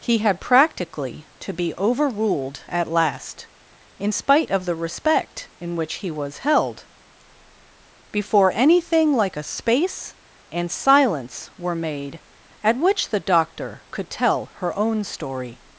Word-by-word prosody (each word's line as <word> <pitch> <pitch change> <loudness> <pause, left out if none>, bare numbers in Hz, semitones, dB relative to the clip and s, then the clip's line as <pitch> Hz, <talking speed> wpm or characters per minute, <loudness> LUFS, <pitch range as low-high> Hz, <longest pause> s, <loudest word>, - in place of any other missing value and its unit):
He 235 -2 +3
had 210 -4 +1
practically 170 - +2
to 195 - -6
be 175 -3 -3
overruled 210 - -1
at 175 -1 -1
last, 165 -2 -2 0.5
in 205 +2 -2
spite 280 +8 +3
of 190 -2 0
the 175 - 0
respect 310 - -1
in 175 -1 -6
which 160 -2 -3
he 185 - -6
was 145 -2 -6
held, 300 +2 +1 1.3
before 205 -2 +3
anything 320 +3 +4
like 205 -9 0
a 150 - -4
space 260 - -1 0.4
and 175 0 -3
silence 240 - +3
were 175 -1 -3
made 155 -2 -6 0.4
at 220 +3 +3
which 380 +8 +2
the 210 - 0
doctor 165 -4 -1
could - - -7
tell - - 0
her 180 +1 -4
own 215 +1 0
story. 130 -8 -7
190 Hz, 135 wpm, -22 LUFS, 165-245 Hz, 1.3 s, anything